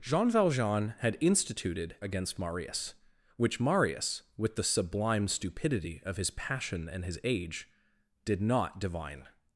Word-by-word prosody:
Jean 210 - +3
Valjean 120 - +3
had 115 -3 +1
instituted 95 - +2
against 95 -2 -4
Marius, 85 -2 -4 0.4
which - - +1
Marius, - - +2
with - - -2
the - - -1
sublime 105 +2 +2
stupidity 95 - -2
of 95 -1 -5
his 95 -3 +1
passion 100 -11 -4
and 90 +1 -7
his 90 -2 -6
age, 90 -10 -2 0.6
did 105 -3 0
not 110 -4 +1
divine. 80 -8 -6
100 Hz, 130 wpm, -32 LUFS, 85-120 Hz, 0.6 s, Jean